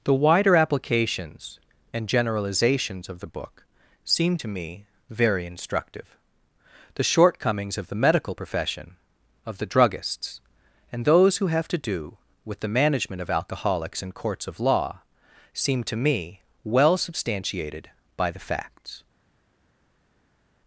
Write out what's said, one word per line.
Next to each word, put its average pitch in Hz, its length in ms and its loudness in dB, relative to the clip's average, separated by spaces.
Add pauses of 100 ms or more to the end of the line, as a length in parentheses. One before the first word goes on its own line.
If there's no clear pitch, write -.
The 139 120 4
wider 170 400 4
applications 117 1040 0 (340)
and 117 140 -6
generalizations 110 1000 0
of 90 120 -10
the 85 80 -10
book - 400 -14 (360)
seem 175 360 0
to 120 100 -6
me 95 380 -8 (240)
very 107 360 2
instructive. - 720 -6 (800)
The 135 80 -2
shortcomings 107 760 2
of 98 120 -8
the 101 80 -6
medical 139 360 2
profession, 90 680 -6 (500)
of 107 100 -8
the 110 80 -4
druggists, - 760 0 (520)
and 120 140 -2
those 185 320 6
who 196 80 0
have 160 220 0
to 165 100 -2
do 90 400 -6 (260)
with 104 140 -8
the 104 100 -4
management 120 540 0
of 90 80 -6
alcoholics 87 720 -2
in 92 80 -8
courts - 360 -6
of 87 140 -10
law 95 400 0 (540)
seem 127 300 -2
to 117 120 -6
me 107 440 -2 (220)
well 143 360 4
substantiated 87 920 -6 (280)
by 87 140 0
the 82 140 -14
facts. - 600 -8 (1600)